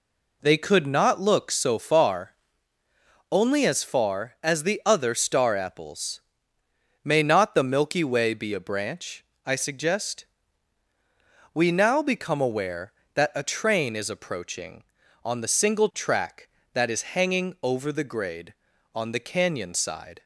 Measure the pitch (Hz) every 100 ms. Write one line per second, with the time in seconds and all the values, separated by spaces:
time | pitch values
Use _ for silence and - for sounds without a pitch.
0 | _ _ _ _ 143 156 - 196 139 139
1 | 220 - 196 170 - - 135 117 - 160
2 | 127 90 95 _ _ _ _ _ _ _
3 | _ _ _ 180 240 294 226 135 - 139
4 | 107 98 117 _ 160 165 160 208 196 208
5 | 123 117 - 139 123 101 92 - 78 -
6 | - - _ _ _ _ _ _ _ _
7 | 143 151 151 170 214 165 131 139 151 185
8 | 147 120 113 113 110 98 87 101 101 175
9 | - - _ _ - 135 - 135 156 202
10 | - - _ _ _ _ _ _ _ _
11 | _ _ _ _ _ 151 175 175 214 285
12 | 294 240 - 147 131 107 92 87 90 _
13 | _ - 151 143 147 - 220 196 131 110
14 | 104 101 - 92 87 - 85 82 _ _
15 | _ _ 117 120 113 - 208 214 214 -
16 | - 110 85 - - _ _ 123 120 110
17 | - 180 185 185 185 - 127 127 147 151
18 | 135 117 95 82 85 _ _ _ _ 113
19 | 113 120 - 180 180 143 90 87 - 80
20 | - 85